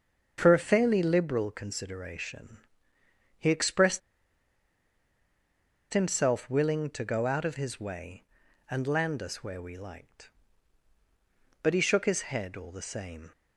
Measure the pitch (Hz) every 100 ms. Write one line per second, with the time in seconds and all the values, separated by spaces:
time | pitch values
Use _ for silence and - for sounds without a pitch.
0 | _ _ _ - 175 170 - 214 240 208
1 | 170 175 165 123 104 - 101 - 95 92
2 | 87 85 - - - - _ _ _ _
3 | _ _ _ _ 160 156 - - 190 -
4 | _ _ _ _ _ _ _ _ _ _
5 | _ _ _ _ _ _ _ _ _ 202
6 | 185 - 135 117 - 135 151 156 151 -
7 | 107 113 123 139 160 139 131 - 101 90
8 | 87 90 _ _ _ _ - 131 131 156
9 | 165 147 90 - 107 92 87 90 98 82
10 | - - - _ _ _ _ _ _ _
11 | _ _ _ _ _ _ 156 180 - 202
12 | 202 185 - 131 95 95 87 92 - 110
13 | 92 82 80 _ _